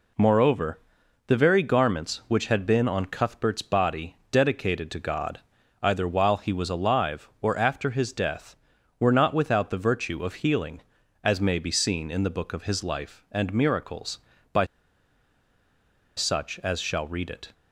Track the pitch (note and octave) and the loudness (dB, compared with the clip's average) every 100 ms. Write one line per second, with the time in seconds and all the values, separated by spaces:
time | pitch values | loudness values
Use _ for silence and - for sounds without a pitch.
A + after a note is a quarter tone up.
0 | _ - G#2+ G#2+ C#3 A2+ D#2+ E2 _ _ | _ 2 4 6 4 2 -4 -8 _ _
1 | _ _ - A#2+ D#3 F#3+ D3 B2+ B2+ E2+ | _ _ 0 4 4 4 2 2 2 0
2 | D#2 - _ A2 - A2 F#2 A2+ A#2+ F#2+ | -6 -10 _ 0 2 0 2 2 2 -2
3 | F#2 - A#2 - A2+ G#2 - G2 F2+ D#2+ | -4 -2 -4 0 -2 -2 0 2 2 -2
4 | E2 _ _ B2+ C#3 - G2 E2 D#2+ E2 | -10 _ _ 2 2 0 -2 -2 -4 -8
5 | D#2+ D2+ D#2 - _ _ _ _ G2 F#2+ | -6 -4 -6 -10 _ _ _ _ 0 0
6 | F2+ F2+ G2+ G2+ - F#2 F2 F2 G2+ B2+ | 0 2 2 2 -2 -4 -2 -2 0 0
7 | E2 D2+ - _ A2 G#2 A#2+ C#3 C#3 B2 | 0 -6 -14 _ -2 2 0 0 -4 -2
8 | A#2+ - E2+ D2 - _ _ _ _ _ | -4 -2 -4 -4 -14 _ _ _ _ _
9 | A#2+ B2+ D3 D3+ D3 A2 G2 F#2+ G#2+ A#2+ | 4 4 4 0 0 0 0 -2 0 0
10 | - D#2+ F2+ - D#3 C#3 D#2 D#2+ _ _ | -4 -6 -6 -4 -2 -2 -4 -12 _ _
11 | _ _ G#2+ F#2+ G2 F2 E2+ - - F2 | _ _ 0 2 2 0 -2 -2 0 -2
12 | D#2 F2+ G2 F2 E2 E2 - G2 F2+ D2 | -2 -2 -2 -2 -6 -8 -4 -4 -4 -6
13 | C#2+ - _ G2+ G2 G#2 D3 G2 - - | -6 -16 _ -4 -2 2 2 0 -4 -12
14 | - - _ _ _ G#2 F#2+ _ _ _ | -10 -14 _ _ _ 0 0 _ _ _
15 | _ _ _ _ _ _ _ _ _ _ | _ _ _ _ _ _ _ _ _ _
16 | _ - - E2+ C#2+ - F#2+ F2+ - E2 | _ -8 -4 -4 -4 -6 -4 -4 -4 -4
17 | D2+ F2 F2 - - _ _ | -4 -6 -6 -10 -16 _ _